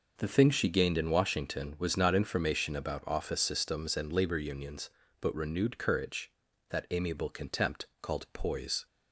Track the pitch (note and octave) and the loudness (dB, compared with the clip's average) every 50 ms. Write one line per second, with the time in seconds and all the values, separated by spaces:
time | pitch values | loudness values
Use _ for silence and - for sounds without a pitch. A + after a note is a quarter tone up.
0 | _ _ _ - - G2+ - - C3+ C#3+ C#3 - - F2+ D#2 G2 F#2 F2+ E2+ D#2+ | _ _ _ -6 -6 2 6 8 8 8 6 4 0 2 4 4 4 4 4 2
1 | D#2+ E2 D#2+ F2 G2 - - F2+ E2 - - D2+ C#2+ C#2+ D2 - F2+ E2+ - F#2 | 2 4 4 4 4 2 -2 -4 -4 -4 -6 -6 -6 -6 -6 -4 -2 -2 2 4
2 | F#2 F2+ F2+ G2+ G#2 - - F2+ D#2+ D#2 D2+ - - - D2 C#2+ C#2 D2 C#2+ D2 | 4 6 6 4 2 2 0 0 0 2 0 0 -2 -4 -4 -4 -4 -4 -6 -6
3 | - - D2+ D#2 - - - - - - D2+ - - - D#2+ D#2 D#2+ D#2+ - D#2 | -4 -2 -2 -2 -2 -4 -2 -2 -2 -2 -2 -4 -2 -2 -4 -4 -4 -4 -4 -4
4 | D2+ D2+ E2 F#2 F#2+ E2 E2+ D#2 D2 D2 C#2 C#2 C#2 C#2+ D2 D2+ - - _ _ | -4 0 2 0 2 2 0 -2 -2 -4 -6 -6 -8 -8 -8 -10 -12 -14 _ _
5 | _ _ _ _ - F2 - D2+ D#2 D2+ D#2+ F2 G2+ A#2+ - - - - E2+ C#2 | _ _ _ _ -4 -2 -2 -2 -4 -2 0 0 0 -2 -2 -2 0 0 0 0
6 | C2+ - - - - _ _ _ _ _ _ _ _ _ - E2 - _ F2 F2 | -2 -6 -8 -10 -10 _ _ _ _ _ _ _ _ _ -4 -4 -2 _ -2 -2
7 | F2+ F2 E2 C#2+ D2 D2+ _ - D2 C#2+ - - G#2 - D2+ - - _ _ _ | 0 -2 -2 -2 -4 -6 _ -8 -8 -6 -2 -2 -2 -2 -2 -8 -14 _ _ _
8 | - - D#2 D2 - _ _ - - F2 D2 C2+ B1+ - - - - _ _ _ | -4 -4 -4 -4 -4 _ _ -4 -2 -2 -2 -4 -4 -4 -6 -6 -6 _ _ _
9 | _ _ | _ _